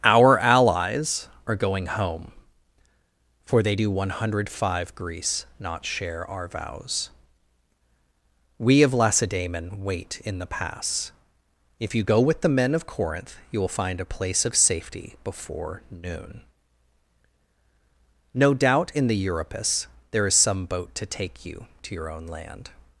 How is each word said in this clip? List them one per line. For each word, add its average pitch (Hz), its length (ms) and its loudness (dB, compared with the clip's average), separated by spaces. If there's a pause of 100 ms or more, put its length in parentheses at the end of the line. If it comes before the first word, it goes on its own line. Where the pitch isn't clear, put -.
Our 120 360 8
allies 120 880 2 (180)
are 113 100 -2
going 98 300 0
home, 85 460 -4 (1120)
for 117 160 4
they 101 140 0
do 107 160 0
one 95 180 -2
hundred 104 400 -4
five 90 460 -4
GREECE - 500 -6 (140)
not 85 260 -8
share 85 420 -6
our 92 200 -10
vows. - 640 -8 (1500)
We 131 240 6
of 135 140 6
Lacedaemon 95 880 0
wait 95 420 -6
in 95 140 -6
the 90 80 -8
pass. - 640 -6 (680)
If 110 140 -6
you 113 100 0
go 107 160 4
with 143 220 2
the 180 80 2
men 131 240 2
of 165 140 -2
Corinth 82 500 -6 (140)
you 107 100 -2
will 95 60 0
find 92 340 -4
a 90 40 -6
place - 380 -2
of 120 120 -4
safety - 680 0
before 80 680 -10
noon. 87 500 -10 (1900)
No 139 220 6
doubt 131 400 2
in 143 100 2
the 107 200 2
Euripus - 600 -2 (240)
there 104 160 0
is 95 80 2
some 95 320 4
boat 90 300 -6
to - 100 -8
take - 400 -10
you 82 220 -12 (160)
to - 100 -10
your 80 160 -8
own 80 160 -10
land." 80 460 -12 (280)